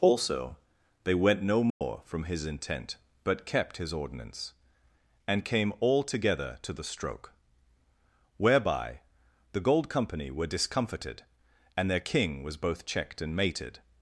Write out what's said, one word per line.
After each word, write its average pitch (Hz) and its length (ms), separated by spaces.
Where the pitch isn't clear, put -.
Also 73 560
they 92 100
went 95 300
no 107 200
more 67 420
from 82 180
his 80 240
intent, 71 500
but - 220
kept - 320
his 85 160
ordinance 64 600
and 101 180
came 104 340
all 135 240
together 78 580
to - 100
the 76 140
stroke: - 480
whereby 87 640
the 101 80
gold 143 300
company 78 420
were 78 140
discomfited - 760
and 95 160
their 90 80
king 82 460
was 76 140
both - 280
checked - 360
and 78 140
mated. 90 440